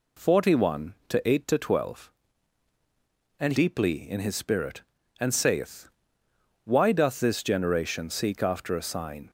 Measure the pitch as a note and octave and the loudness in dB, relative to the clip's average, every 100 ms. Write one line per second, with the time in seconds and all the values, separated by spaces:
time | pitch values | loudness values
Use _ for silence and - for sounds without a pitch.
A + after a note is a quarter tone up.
0 | _ _ - F#3 G3 D3 F#2 D2 D#2 - | _ _ 4 4 4 4 2 0 -10 -14
1 | _ - - C#3+ - D3+ - E2 G1+ - | _ 0 2 0 0 -2 2 0 0 -10
2 | - _ _ _ _ _ _ _ _ _ | -20 _ _ _ _ _ _ _ _ _
3 | _ _ _ _ C#3+ C3+ F3+ - F#2+ C#2+ | _ _ _ _ -2 2 0 2 0 0
4 | - G2 G#2 - - G#2 C#2 - _ _ | -6 -6 -4 -6 -2 -2 -2 -10 _ _
5 | _ _ B2+ - C#3 E2 B1+ - - _ | _ _ -4 0 0 0 -4 -14 -20 _
6 | _ _ _ _ _ _ - B2+ G3+ F3+ | _ _ _ _ _ _ 0 2 4 2
7 | C#3+ - A#2+ G#2+ - F#2+ F2 E2+ D#2 - | 0 2 0 0 -2 0 2 0 -2 -6
8 | E2 - G#2+ G2 F#2+ F2+ - F2 - F#2 | -8 -4 -4 -2 -2 -2 -4 -6 -4 -8
9 | D#2+ D2 C#2 | -8 -12 -14